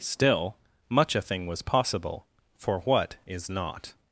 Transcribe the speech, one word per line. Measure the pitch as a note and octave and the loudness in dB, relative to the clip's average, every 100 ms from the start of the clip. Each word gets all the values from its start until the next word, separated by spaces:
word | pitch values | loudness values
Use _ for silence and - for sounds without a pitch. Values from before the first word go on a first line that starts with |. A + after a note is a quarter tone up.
Still, | - - C3+ F#2 F2+ - _ _ _ | -8 2 4 4 0 -8 _ _ _
much | B2+ D#3 A2 | 2 2 0
a | |
thing | - F#2 F2 | 0 -4 -2
was | E2+ | -6
possible, | - C3+ A#2+ G2 E2+ D#2+ _ _ _ _ | 2 2 2 -2 -4 -8 _ _ _ _
for | - F#2+ | -2 -2
what | B2 B2+ E2+ - - | 2 2 2 -8 -10
is | F2+ E2+ | -10 -6
not? | F#2+ E2+ - - _ _ | -4 -4 -8 -16 _ _